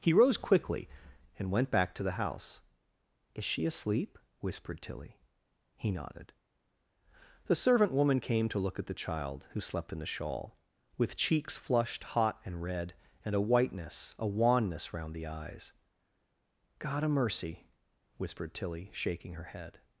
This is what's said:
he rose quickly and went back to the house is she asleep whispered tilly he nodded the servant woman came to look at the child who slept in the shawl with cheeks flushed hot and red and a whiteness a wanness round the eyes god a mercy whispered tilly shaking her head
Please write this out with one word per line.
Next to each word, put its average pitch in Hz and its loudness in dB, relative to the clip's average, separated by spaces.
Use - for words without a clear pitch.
he 165 4
rose 233 8
quickly - 2
and 95 -2
went 117 2
back 92 2
to - -6
the 92 -2
house - -6
is 107 -8
she 160 -2
asleep 135 -2
whispered 90 -6
tilly - -12
he 110 0
nodded - -8
the - 2
servant 226 6
woman 135 4
came 113 2
to 104 0
look 95 -2
at - -6
the - -6
child 73 -4
who - -4
slept - -4
in 80 -6
the 76 -6
shawl - -6
with - 0
cheeks - 0
flushed - -2
hot 110 2
and 85 -6
red 90 -4
and 104 -2
a 101 4
whiteness 104 0
a 113 -2
wanness 110 2
round 80 -6
the 80 -6
eyes 78 -8
god 143 -2
a 156 2
mercy 120 0
whispered 85 -4
tilly 90 -6
shaking 87 -4
her 82 -10
head 85 -12